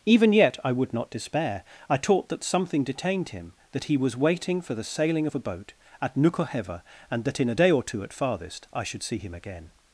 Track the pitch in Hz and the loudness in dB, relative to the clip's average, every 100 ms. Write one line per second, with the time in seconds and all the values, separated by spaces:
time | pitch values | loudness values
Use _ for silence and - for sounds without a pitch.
0 | - 226 220 208 151 - 131 123 127 - | 6 6 8 8 6 4 -2 0 0 -2
1 | - 110 - 143 156 98 - - - 139 | -4 -10 -4 -4 -2 -6 -12 -20 -2 -2
2 | - 185 - - - 180 180 156 131 123 | 4 2 2 -8 -2 -2 0 0 -2 -4
3 | 180 190 170 92 85 - _ 135 - 143 | -4 -4 -4 -10 -14 -18 _ -8 0 2
4 | 131 117 151 175 - 180 - 113 107 - | 2 2 0 0 -2 -4 -4 -8 -6 -2
5 | 160 160 151 139 117 90 104 _ _ - | 0 0 -2 -4 -6 -8 -12 _ _ -8
6 | 131 - 160 170 165 131 92 87 - - | -4 2 2 2 -4 -4 -6 -10 -14 -20
7 | - 120 113 135 123 117 185 143 - 107 | -6 -4 -2 0 0 4 4 4 0 -8
8 | 98 - 135 101 87 - - - 110 104 | -8 -4 -2 -2 -8 -14 -10 -8 -8 -8
9 | - 110 98 87 104 87 80 _ _ | -6 -8 -8 -12 -12 -14 -16 _ _